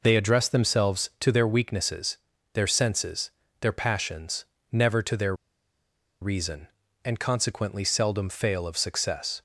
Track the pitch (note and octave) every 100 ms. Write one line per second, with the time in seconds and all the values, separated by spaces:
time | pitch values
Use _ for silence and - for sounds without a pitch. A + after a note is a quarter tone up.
0 | A#2 A2+ G2+ A#2+ - B2+ A2 A#2 G2+ F#2+
1 | - _ - A#2 A2+ A#2 A#2 G2+ - E2
2 | - - _ _ _ - G2 - A#2+ G2+
3 | F2+ E2+ - _ _ _ A2+ - A#2+ G#2
4 | - D#2+ D#2+ - - _ _ A#2 A#2 A2+
5 | G#2 A2 G2+ F#2+ _ _ _ _ _ _
6 | _ _ G2 F#2+ F2 D2+ D#2 _ _ _
7 | B2+ A#2 - B2 - - G#2 G2+ F#2+ -
8 | G#2+ G2+ F#2+ - A2 F#2 E2+ E2 - -
9 | - D2+ - -